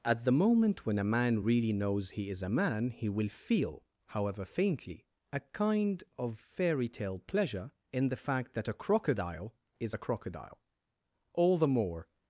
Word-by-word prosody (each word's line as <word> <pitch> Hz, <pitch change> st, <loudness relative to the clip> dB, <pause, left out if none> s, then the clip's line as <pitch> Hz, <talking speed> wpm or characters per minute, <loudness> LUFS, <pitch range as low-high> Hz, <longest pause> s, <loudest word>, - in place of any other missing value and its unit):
At 115 Hz, +1 st, +1 dB
the 125 Hz, -, +5 dB
moment 210 Hz, -, +5 dB
when 105 Hz, -2 st, +2 dB
a 100 Hz, +1 st, +1 dB
man 115 Hz, -3 st, +3 dB
really 115 Hz, -1 st, +3 dB
knows 100 Hz, -1 st, -1 dB
he 100 Hz, -1 st, -5 dB
is 95 Hz, -1 st, -5 dB
a 95 Hz, +6 st, -1 dB
man 115 Hz, +3 st, +2 dB
he 115 Hz, -2 st, -4 dB
will 105 Hz, +1 st, 0 dB
feel, 105 Hz, -, -1 dB, 0.2 s
however 100 Hz, -2 st, -3 dB
faintly, 180 Hz, -, -2 dB, 0.3 s
a 140 Hz, -, -1 dB
kind 205 Hz, +6 st, 0 dB, 0.2 s
of 120 Hz, -3 st, -4 dB
fairy 155 Hz, -, 0 dB
tale 100 Hz, -5 st, -6 dB
pleasure 185 Hz, -, -2 dB, 0.2 s
in 130 Hz, 0 st, +2 dB
the 130 Hz, -, -2 dB
fact 130 Hz, -3 st, -3 dB
that 110 Hz, -, -4 dB
a -, -, -1 dB
crocodile 110 Hz, -, 0 dB, 0.3 s
is 115 Hz, -2 st, -3 dB
a -, -, -2 dB
crocodile. -, -, -6 dB, 0.7 s
All 175 Hz, +2 st, +5 dB
the 160 Hz, -3 st, +4 dB
more 95 Hz, -11 st, 0 dB
120 Hz, 170 wpm, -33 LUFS, 105-155 Hz, 0.7 s, the